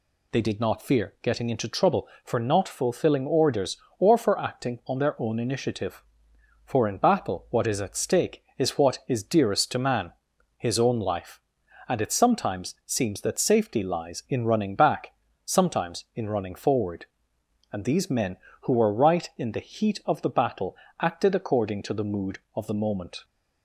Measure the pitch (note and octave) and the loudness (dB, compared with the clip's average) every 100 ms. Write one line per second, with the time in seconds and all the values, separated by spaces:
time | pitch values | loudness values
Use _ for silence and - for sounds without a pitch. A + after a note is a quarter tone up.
0 | _ _ _ A#2+ A2 G#2 A2+ G2+ - C3+ | _ _ _ 0 0 0 -2 -2 0 0
1 | F#2 _ - A2+ A#2+ A2+ A#2 - F#3 A#2 | 0 _ -4 -2 -4 -4 -6 0 2 2
2 | - - - B2+ A#2 E3+ F3+ - B2 - | -4 -20 -6 -4 2 0 0 -2 -4 0
3 | D#3 C#3+ C3+ D#3+ D#3 G#2+ F2+ - _ _ | 0 0 0 2 2 2 -4 -8 _ _
4 | F#3+ A#3 - F#3+ C#3 - B2 A#2+ - C3 | 4 4 2 0 -4 -6 -8 -8 -6 -2
5 | C#3+ - A#2 A2+ A#2+ C3 - - F#2+ - | -2 0 -4 -2 -4 -4 -6 -4 -8 -8
6 | _ _ _ _ _ _ - C3+ G#2+ G2 | _ _ _ _ _ _ -2 2 2 2
7 | D#3+ F#3+ - F#2 - A#2 A2 G2+ F#2+ - | 2 2 -2 -8 -2 0 0 -2 -4 -6
8 | - F#3 A#2+ - _ - B2+ - C#3 - | 0 2 0 -8 _ -4 -2 4 2 2
9 | - B2 - E3+ A#2 F#2+ - B2 C3 A#2+ | -4 -4 2 4 4 2 -2 -2 0 -2
10 | E2+ _ _ _ _ _ B2 G#2+ A#2+ A#2+ | -4 _ _ _ _ _ -2 4 4 4
11 | F#2 E2+ - - _ _ _ - - A#2+ | -2 -4 -6 -20 _ _ _ -20 -6 -4
12 | G#2 - A#3+ A#3 A2+ F#2 F#2 - - - | -2 2 4 4 -2 -4 -10 -16 -8 -2
13 | A#2 G2+ A#2 - - A3 G#3 A#2 F#2 E2+ | -2 -2 -4 -2 2 2 2 -4 -4 -6
14 | E2 F2 _ C3 A2+ A2 G2 G2 D3 G#2 | -8 -14 _ -2 2 0 0 4 4 4
15 | - _ _ _ - - F3+ - F2 F2+ | -8 _ _ _ 0 2 2 0 -4 -10
16 | - - G#2+ G#2+ F#2+ F#2+ - C3 F#2 E2+ | -12 -8 -4 -4 -6 -2 0 0 -2 -6
17 | - _ _ _ _ _ _ G#2 G2+ E3+ | -16 _ _ _ _ _ _ -6 -2 -2
18 | F#3 B2+ G2 F#2 - - - A#2+ A2 G#2 | 0 -2 -2 -6 -20 -10 -2 2 2 4
19 | D3 F3 - - A#2+ G#2 - - G#3+ G3+ | 4 2 -4 -8 -6 -6 -10 -2 -2 -2
20 | - E3 C#3+ - A#2+ - F#3 - - - | -4 -2 0 0 0 -2 -8 -8 -20 -4
21 | E3+ - G3 F#3+ - C3 G#2+ G2+ - G#2 | -4 2 0 0 0 0 0 -4 -6 -6
22 | G#2 G#2 F#2+ F#2 _ - G#2+ G#2 A2 G2 | -4 -4 -4 -8 _ -10 -4 -4 -2 -4
23 | F2 - _ _ _ _ | -8 -14 _ _ _ _